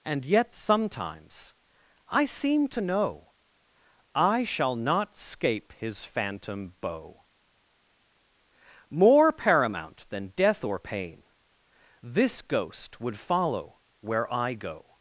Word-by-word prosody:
And 145 -4 -4
yet 225 - +3
sometimes 215 -1 -2 0.5
I 285 - +3
seem 290 +1 +1
to 240 - -4
know 195 +2 -2 0.8
I 240 +2 +4
shall 130 - 0
not 195 - 0
'scape 110 -3 -3
his 110 -3 -7
phantom 100 -2 -6
bow; 80 -1 -9 1.6
More 255 - +8
paramount 100 - +1
than 100 -2 -8
death 205 +2 +3
or 100 -2 -3
pain, 95 -6 -8 0.8
This 225 - +1
ghost - - -5
would 115 -3 -6
follow 175 +3 -2 0.2
where 110 +2 -2
I 120 +1 -1
go. 110 - -11
130 Hz, 110 wpm, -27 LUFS, -, 1.6 s, More